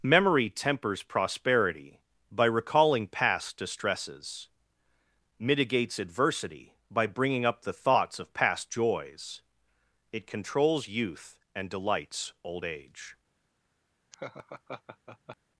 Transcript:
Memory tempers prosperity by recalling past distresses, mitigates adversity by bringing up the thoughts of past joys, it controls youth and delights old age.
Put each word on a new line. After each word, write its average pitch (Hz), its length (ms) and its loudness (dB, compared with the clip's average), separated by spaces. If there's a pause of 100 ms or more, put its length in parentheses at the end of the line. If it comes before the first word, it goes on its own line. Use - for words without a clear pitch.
Memory 151 460 6
tempers 123 540 -2
prosperity 95 960 0 (320)
by 117 160 4
recalling 117 600 4
past - 480 0
distresses, - 920 -6 (920)
mitigates 123 640 0
adversity 92 760 -4 (160)
by 110 160 0
bringing 123 400 0
up 120 160 0
the 98 120 -6
thoughts 117 440 2
of - 160 -14
past - 380 0
joys, 82 720 -4 (720)
it 110 120 -8
controls 143 600 -2
youth 101 500 -6 (160)
and 95 160 -8
delights 95 640 -4 (140)
old 87 200 -8
age. 73 540 -12 (2500)